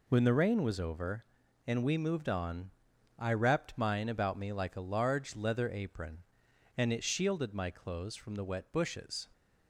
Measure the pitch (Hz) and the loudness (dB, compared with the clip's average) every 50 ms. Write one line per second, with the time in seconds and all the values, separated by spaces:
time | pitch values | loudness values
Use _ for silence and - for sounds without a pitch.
0 | _ _ 123 123 120 123 120 135 170 208 240 220 160 113 98 92 87 82 80 82 | _ _ 4 6 6 6 6 6 4 4 4 4 2 2 0 0 -2 -4 -2 -2
1 | 87 87 101 117 - _ _ _ _ _ _ _ _ - 120 123 120 139 156 160 | -2 -4 -4 -4 -8 _ _ _ _ _ _ _ _ -2 0 2 2 2 2 2
2 | 160 156 170 160 151 131 101 90 85 85 85 87 92 95 - _ _ _ _ _ | 0 0 -2 -2 0 0 0 0 0 -2 -4 -6 -8 -12 -16 _ _ _ _ _
3 | _ _ _ - 117 117 117 107 113 120 143 151 - - - - 113 107 104 104 | _ _ _ -4 0 0 2 4 6 4 4 4 0 -8 -2 0 2 2 2 0
4 | 107 117 113 107 101 95 95 101 101 101 104 98 95 90 - 95 92 92 101 107 | 0 -2 0 0 0 0 0 -2 -6 -6 -4 -4 -4 -4 -4 -8 -6 -2 0 0
5 | 120 127 139 143 135 - - 110 107 110 113 120 120 117 - 101 98 92 _ - | 2 2 0 0 -4 -6 -8 -2 -2 0 0 0 0 -2 -2 -4 -6 -6 _ -10
6 | 82 78 80 82 - _ _ _ _ _ _ _ _ _ _ - 123 117 117 117 | -10 -10 -10 -14 -18 _ _ _ _ _ _ _ _ _ _ 0 0 2 0 0
7 | - - - - 185 196 196 175 135 107 101 101 92 90 - - - 95 87 85 | -2 -4 -2 0 0 0 0 0 -4 -4 -2 -2 -4 -4 -4 -6 -8 -6 -6 -4
8 | 90 107 - - - 107 104 101 98 92 92 92 - _ - 160 170 - - - | -6 -6 -8 -10 -10 -8 -6 -6 -4 -2 -4 -4 -6 _ -2 -2 -2 -2 -4 -10
9 | - - - - - - _ _ _ _ _ _ _ | -12 -10 -10 -10 -10 -12 _ _ _ _ _ _ _